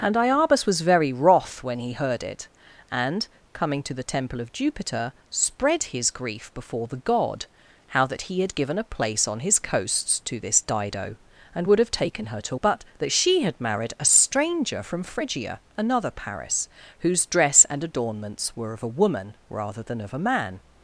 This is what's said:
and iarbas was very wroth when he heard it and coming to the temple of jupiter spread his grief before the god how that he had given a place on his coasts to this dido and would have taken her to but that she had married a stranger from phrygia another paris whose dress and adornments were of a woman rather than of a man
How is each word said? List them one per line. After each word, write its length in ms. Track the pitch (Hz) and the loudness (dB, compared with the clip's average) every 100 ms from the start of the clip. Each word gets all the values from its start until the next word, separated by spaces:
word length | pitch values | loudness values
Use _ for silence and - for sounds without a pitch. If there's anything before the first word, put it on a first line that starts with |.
and 140 | 208 | 2
iarbas 500 | 220 240 277 320 269 | 2 4 4 6 4
was 160 | - 170 | 4 2
very 320 | 165 180 147 | 4 6 4
wroth 500 | 123 160 170 - - | 4 8 8 4 -10
when 140 | 127 123 | -6 -6
he 160 | 123 | -6
heard 300 | 117 135 117 | -4 -2 -2
it 240 | - 101 - _ - - _ | -6 -10 -16 _ -20 -20 _
and 360 | 123 127 185 - _ _ | -2 -2 -2 -6 _ _
coming 300 | - 160 143 | -4 -2 -2
to 100 | - | -4
the 100 | 131 | -8
temple 380 | - 139 131 123 | -4 -4 -4 -6
of 100 | 117 | -8
jupiter 640 | - 285 - - 113 120 - _ | -4 -6 -4 -6 -4 -6 -10 _
spread 540 | - - - 269 330 | -4 -2 0 0 0
his 260 | - 127 117 | -2 -2 -2
grief 400 | - 127 107 - | -2 -8 -8 -12
before 320 | - - 123 117 | -14 -8 -6 -6
the 100 | 131 | -6
god 480 | - 233 123 104 - _ - _ _ | 0 2 2 -4 -12 _ -20 _ _
how 180 | 135 131 | 0 0
that 160 | - | -2
he 180 | - 185 | -4 -2
had 140 | 190 | -2
given 240 | - 135 180 | -2 -2 -2
a 40 | |
place 440 | 226 - 113 110 - | -4 -4 -2 0 -2
on 140 | 107 | -2
his 180 | 165 - | 0 0
coasts 600 | - 117 95 - - - | 2 -2 0 -2 0 -2
to 180 | - 120 | -2 -6
this 200 | 101 - | 2 2
dido 560 | - 110 101 98 95 - - - - | 2 -2 -2 -6 -8 -12 -20 -20 -10
and 140 | 175 | -4
would 140 | 175 208 | 4 4
have 120 | 240 | 4
taken 360 | - 151 - 107 | 0 -2 -2 -8
her 120 | 113 | -8
to 120 | - 127 | -6 0
but 220 | 208 - - - | 0 0 -6 -8
that 140 | 143 | -2
she 300 | - 359 370 | 2 4 4
had 180 | 208 - | 2 -2
married 320 | 117 104 113 - | -2 -2 -4 0
a 40 | |
stranger 800 | 143 - - 269 320 349 269 98 | 4 6 6 2 2 0 -2 -4
from 180 | - 175 | -6 -6
phrygia 600 | 185 - 302 143 95 95 _ - | -4 -6 -4 -4 -6 -10 _ -4
another 340 | 220 254 160 | 0 0 -2
paris 560 | - - 101 62 - - - - - | -8 -10 -10 -4 -4 -4 -14 -20 -2
whose 260 | 170 180 | 0 0
dress 400 | - 175 147 - - | 2 2 6 6 4
and 160 | 143 | 0
adornments 720 | 160 143 117 107 104 107 - - | -4 -2 -4 -4 -8 -6 -8 -6
were 160 | 110 | -8
of 100 | 110 | -6
a 40 | 117 | -6
woman 500 | 127 208 117 98 - _ | 2 2 2 -6 -18 _
rather 340 | 107 104 104 | -6 -6 -6
than 180 | 110 120 | -8 -6
of 120 | 101 | -6
a 60 | 131 | -4
man 400 | 214 254 107 92 - _ | -2 -2 -4 -10 -18 _